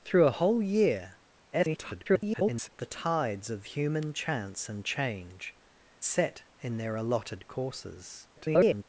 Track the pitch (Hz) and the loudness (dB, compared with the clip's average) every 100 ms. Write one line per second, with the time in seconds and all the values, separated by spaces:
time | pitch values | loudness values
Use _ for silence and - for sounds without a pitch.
0 | - 180 147 113 180 233 202 208 196 101 | 4 6 6 6 4 4 2 4 4 2
1 | 90 - _ _ _ - 156 156 - 92 | -4 -16 _ _ _ 0 2 0 -6 -12
2 | - 190 208 220 107 117 - - - - | 0 0 2 0 0 0 -8 -10 -10 -4
3 | 170 165 123 101 98 107 101 143 147 156 | 0 2 0 -2 -6 -8 -6 -2 0 0
4 | 151 143 - 139 98 95 - 104 - - | -4 -4 -4 -4 -4 -8 -8 -6 -4 -2
5 | 135 101 87 92 - - _ _ _ _ | -2 -4 -10 -14 -16 -16 _ _ _ _
6 | - - 160 - - _ 127 113 113 110 | -2 0 0 -2 -20 _ -6 -4 -4 -4
7 | 113 117 - 95 - - 131 - - 85 | 0 0 -2 -12 -10 -6 -6 -8 -14 -16
8 | - - - - 156 156 214 202 | -16 -18 -20 -8 2 6 6 4